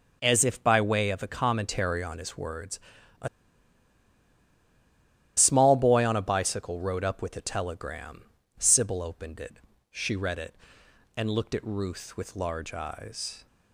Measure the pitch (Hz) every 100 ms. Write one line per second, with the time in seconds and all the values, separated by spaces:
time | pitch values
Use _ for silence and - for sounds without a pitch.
0 | _ _ 123 120 127 - 117 113 104 107
1 | 104 95 101 - 123 113 104 - 92 87
2 | 87 85 85 - 85 80 87 - - -
3 | _ _ - _ _ _ _ _ _ _
4 | _ _ _ _ _ _ _ _ _ _
5 | _ _ _ - - 135 135 131 123 120
6 | 117 107 98 95 92 104 - 87 92 92
7 | 95 - 90 82 - 101 90 82 69 76
8 | 73 - - _ _ - - - 101 92
9 | 85 - 80 80 - - _ _ _ -
10 | - 101 95 85 80 _ - - _ _
11 | _ - 107 107 - 117 110 101 95 85
12 | - - - 95 87 82 80 85 78 -
13 | - - - - _ _ _